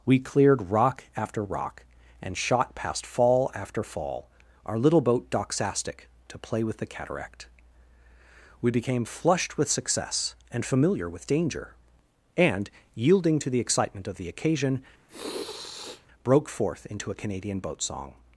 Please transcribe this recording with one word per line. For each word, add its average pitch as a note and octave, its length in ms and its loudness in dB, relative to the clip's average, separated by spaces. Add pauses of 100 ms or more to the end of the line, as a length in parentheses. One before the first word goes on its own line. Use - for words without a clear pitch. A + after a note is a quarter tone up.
We C3 140 8
cleared C3 520 4
rock A#2 320 2 (120)
after A2 280 -4
rock, - 420 -6 (360)
and F#2+ 140 -8
shot - 380 0
past - 320 -6
fall B2+ 480 4
after G2+ 300 -6
fall, C#2 460 -8 (360)
our A2 140 -4
little D#3 220 6
boat B2 280 2
doxastic - 800 -4 (200)
to - 120 -16
play A2+ 240 -2
with A2 140 -4
the - 80 -8
cataract. - 640 -12 (1120)
We A#2+ 100 4
became A#2+ 340 0
flushed - 520 0
with D3 120 0
success, - 680 -2 (160)
and A#2+ 140 -4
familiar C3+ 420 2
with F2 200 -12
danger; D3+ 480 -2 (600)
and, G#2 360 2 (240)
yielding D#3+ 440 4
to D3 100 -4
the B2 100 2
excitement G#2+ 480 -2
of F#2+ 80 -8
the F2 140 -8
occasion, C3+ 520 0 (1400)
broke C#3 260 4
forth - 380 -4
into G#2 240 -8
a - 100 -8
Canadian G2 380 -6
boat D#2+ 240 -8
song. C2+ 320 -8 (220)